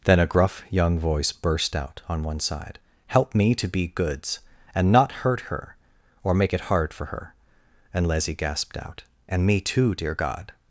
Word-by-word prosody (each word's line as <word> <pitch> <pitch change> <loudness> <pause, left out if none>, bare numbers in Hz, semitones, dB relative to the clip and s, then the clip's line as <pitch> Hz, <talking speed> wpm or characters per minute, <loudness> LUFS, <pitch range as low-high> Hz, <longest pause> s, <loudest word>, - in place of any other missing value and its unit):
Then 95 -2 +7
a 85 - +6
gruff 90 +3 +2
young 85 -2 +2
voice 80 -3 +1
burst - - -1
out - - -6
on 80 -2 -3
one 75 0 -5
side, 75 -1 -3 0.3
"Help - - +2
me 105 +3 +5
to 105 - -1
be 90 -1 -2
goods, 85 -5 -3 0.3
and 95 0 +3
not 125 +4 +7
hurt 125 -1 -1
her - - -9 0.5
or 95 - +2
make 95 0 +2
it 90 - 0
hard 80 -6 0
for - - -8
her." - - -11 0.6
And 90 -1 +1
Leslie 80 0 0
gasped 75 -1 -3
out, - - -13 0.2
"And 90 -1 0
me, 100 -1 +4
too, 120 +2 +2
dear 80 -3 -4
God!" - - -5
90 Hz, 190 wpm, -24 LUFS, 80-95 Hz, 0.6 s, Then